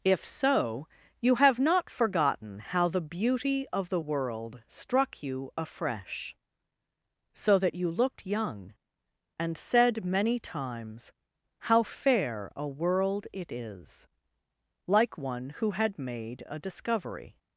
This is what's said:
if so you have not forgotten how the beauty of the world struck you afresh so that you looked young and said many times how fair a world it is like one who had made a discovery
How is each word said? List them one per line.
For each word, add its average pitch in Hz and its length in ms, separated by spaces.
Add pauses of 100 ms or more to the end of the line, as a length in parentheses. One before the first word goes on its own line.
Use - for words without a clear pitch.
if 190 220
so 156 600 (320)
you 247 160
have 247 240
not 330 300
forgotten 147 680
how 175 280
the 175 140
beauty 247 720
of 190 180
the 180 100
world 123 680
struck - 560
you 131 360
afresh - 800 (1000)
so 202 240
that 180 180
you 180 160
looked 226 360
young 156 480 (680)
and 165 180
said 240 480
many 208 320
times 117 760 (480)
how 226 220
fair 135 760
a 147 120
world 185 640
it 190 200
is 107 560 (760)
like 208 320
one 131 320
who 214 220
had 214 260
made 120 500
a 156 120
discovery 151 760 (200)